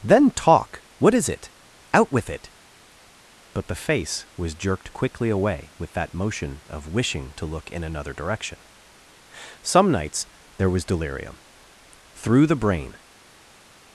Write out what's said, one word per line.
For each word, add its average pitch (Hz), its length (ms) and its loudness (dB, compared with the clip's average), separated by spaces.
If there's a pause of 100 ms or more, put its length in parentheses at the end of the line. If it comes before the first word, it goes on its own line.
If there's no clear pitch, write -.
"Then 233 280 8
talk! - 500 4 (160)
What 190 160 6
is 240 160 2
it? - 220 -8 (420)
Out - 180 4
with 127 180 -2
it!" - 200 -10 (1040)
But - 140 -6
the - 160 -8
face 117 420 -4 (100)
was 82 200 -6
jerked 95 380 -4
quickly 123 360 -4
away 101 480 -2
with - 160 -10
that 82 200 -6
motion 82 540 -6
of 76 200 -12
wishing 78 460 -4
to - 120 -10
look 78 240 -10
in 85 140 -8
another 73 300 -8
direction. - 440 -8 (1040)
Some 190 300 4
nights 78 340 -2 (320)
there 95 140 2
was 90 140 0
delirium. 73 560 -6 (760)
Through 131 320 4
the 156 80 2
brain 92 420 -2 (960)